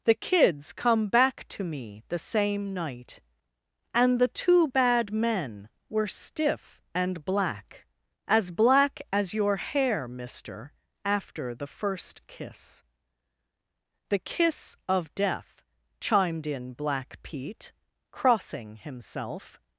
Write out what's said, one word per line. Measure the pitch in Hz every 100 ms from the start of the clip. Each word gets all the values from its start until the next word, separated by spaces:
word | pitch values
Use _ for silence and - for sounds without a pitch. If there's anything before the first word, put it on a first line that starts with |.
The | -
kids | 226 - 359 247 147 147
come | - 247 226 208
back | 233 262 - -
to | -
me | 185 147 113 104 _
the | 170
same | - 220 208 202 202
night, | 190 160 123 123 - _ _ _ _ _ _ _
and | 240 247 247
the | 247
two | - - 349 311
bad | 269 247 240 214
men | 214 233 214 131 104 101 _ _
were | 214 214
stiff | - - - 311 120 - _ _
and | 180 185 170 151
black, | 196 180 104 - - _ _ _ _ -
as | 220 185
black | 170 233 269 277 - -
as | 202 190
your | 214 202 190
hair, | - 285 262 185 120
mister, | 123 123 - - 101 131 _ _ _
after | 202 202 - - 127
the | 120 143
first | - 202 185 - - _
kiss." | - 151 - - - _ _ _ _ _ _ _ _ _ _ _ _ _
"The | 196
kiss | - - 339 - - - -
of | 190 160 -
Death," | 196 104 - _ _ _ _ _
chimed | - 208 180 165 147
in | 135 123
Black | 127 147 135 131 -
Pete, | - 143 131 - - _ _ _ _
crossing | - 262 226 - 139 107 107
himself. | 156 127 - 151 113 165 - - _